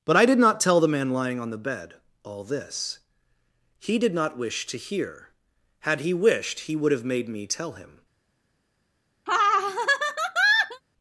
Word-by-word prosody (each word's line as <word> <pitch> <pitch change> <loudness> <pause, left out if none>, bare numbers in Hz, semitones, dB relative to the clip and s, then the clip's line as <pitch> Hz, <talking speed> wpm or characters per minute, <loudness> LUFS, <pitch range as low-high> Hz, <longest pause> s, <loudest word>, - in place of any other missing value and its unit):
But 160 +2 +4
I 225 - +9
did 265 +1 +4
not 220 -2 +6
tell 180 -4 +5
the 165 - +4
man 140 -4 -1
lying 130 -1 -3
on 115 -1 -8
the 110 - -8
bed 110 - -8 0.3
all 100 0 -13
this. 140 +4 -6 0.8
He 225 +3 -2
did 235 -4 +1
not 155 -4 -3
wish 115 -3 -5
to - - -7
hear, - - -8 0.5
had 155 -1 -1
he 175 +5 -2
wished 205 +6 +1
he 155 - -6
would 150 -1 0
have 130 -4 -1
made 125 -2 -3
me 105 -3 -10
tell 165 +10 -5
him. - - -21
150 Hz, 160 wpm, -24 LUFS, 125-175 Hz, 0.8 s, I